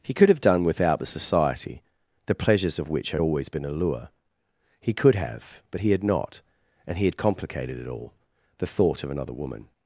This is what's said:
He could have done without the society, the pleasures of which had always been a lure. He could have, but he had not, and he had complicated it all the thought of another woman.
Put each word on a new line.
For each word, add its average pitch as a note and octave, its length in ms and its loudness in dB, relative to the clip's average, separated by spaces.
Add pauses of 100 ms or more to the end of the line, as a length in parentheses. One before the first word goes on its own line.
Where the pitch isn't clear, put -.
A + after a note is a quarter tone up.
He - 120 -6
could G3 160 6
have E3 120 4
done F2+ 220 4
without E2 360 2
the - 60 -6
society, C2+ 760 -2 (440)
the - 100 0
pleasures F#2 440 0
of D2+ 100 -6
which D2+ 220 -2
had D#2 100 -2
always D#2 300 0
been D2 160 -6
a D2 60 -6
lure. D2 380 -4 (720)
He A2+ 120 -2
could B2+ 220 6
have, A#1 460 -8 (100)
but F2 100 -8
he G#2 120 2
had F#2+ 120 2
not, G2+ 380 -2 (440)
and E2 120 -6
he G2+ 80 0
had F2 120 2
complicated C2 640 -4
it B1 80 -10
all A#1+ 260 -10 (460)
the F2 80 -4
thought D#2+ 360 2
of C#2 80 -6
another C2+ 220 -6
woman. B1 340 -10 (180)